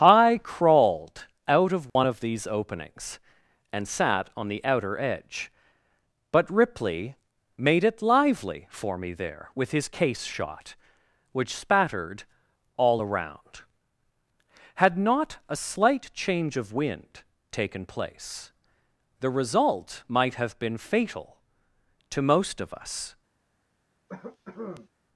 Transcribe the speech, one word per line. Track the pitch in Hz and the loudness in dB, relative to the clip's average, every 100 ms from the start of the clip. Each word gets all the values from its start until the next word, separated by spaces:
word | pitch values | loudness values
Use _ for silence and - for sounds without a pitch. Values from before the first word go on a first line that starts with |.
I | 165 214 233 233 | 10 8 6 2
crawled | - - 170 156 110 80 78 - - _ - | -4 2 6 8 6 2 -8 -20 -20 _ 2
out | 147 185 | 2 2
of | 180 | -2
one | 131 127 | -2 2
of | 131 117 | 2 0
these | 117 113 95 | -6 -6 -4
openings, | 107 104 90 76 - - - _ _ _ _ _ | -4 -4 -10 -12 -14 -16 -16 _ _ _ _ _
and | - - | -8 -6
sat | - 160 98 - - | 0 0 0 -2 -8
on | 104 | -8
the | 107 | -4
outer | 131 127 101 104 | -2 -2 -2 -4
edge; | 135 92 _ - - _ _ _ _ _ _ _ _ | -4 -6 _ -14 -14 _ _ _ _ _ _ _ _
but | 160 170 | 2 2
Ripley | 196 233 - 110 82 113 - _ _ _ - | 2 2 0 -4 -4 -8 -12 _ _ _ -2
made | 135 170 | 2 4
it | 214 220 | 2 0
lively | 220 254 294 214 98 76 - | 2 4 4 0 -6 -10 -14
for | - 104 90 | -8 -6 -4
me | 90 | -6
there | 87 87 76 - - | -6 -8 -10 -12 -6
with | 127 | -2
his | 151 - | -2 -4
case | - 151 113 | -2 -2 -2
shot, | - - 80 76 - - _ _ _ _ _ | -10 -8 -8 -8 -20 -20 _ _ _ _ _
which | 131 127 - | -6 -6 -8
spattered | - 196 175 98 85 104 - _ _ _ _ - | 0 2 2 -4 -10 -14 -20 _ _ _ _ 0
all | 123 117 | 2 2
around. | 104 98 78 71 _ - - _ _ _ _ _ _ _ _ _ - | 0 -4 -6 -12 _ -20 -20 _ _ _ _ _ _ _ _ _ -20
Had | - 190 175 | 2 2 4
not | 208 269 311 - - | 0 0 -2 -10 -10
a | 151 | -8
slight | - - 220 269 - | -8 2 2 2 -6
change | - - 175 156 131 | -8 -4 -2 -2 -4
of | 101 | -4
wind | 117 147 85 - - _ _ _ | -4 -4 -6 -12 -20 _ _ _
taken | - 101 95 92 | -6 -6 -6 -10
place, | - 98 - - - - _ _ _ _ _ _ _ | -8 -8 -10 -16 -16 -18 _ _ _ _ _ _ _
the | 131 | -4
result | 131 123 180 285 98 - - - | -2 0 2 2 0 -8 -20 -2
might | 120 127 | 0 0
have | - 120 - | -2 -6 -4
been | 117 113 | -6 -6
fatal | - 214 226 - 76 _ _ _ _ _ _ _ _ | -2 -2 0 -8 -14 _ _ _ _ _ _ _ _
to | - | -2
most | 139 160 196 - | 4 2 2 -8
of | 90 | -10
us. | - - - - _ _ _ _ _ _ _ _ _ _ 185 - _ - 190 220 165 104 _ _ | -10 -12 -12 -12 _ _ _ _ _ _ _ _ _ _ -18 -18 _ -20 -16 -14 -14 -20 _ _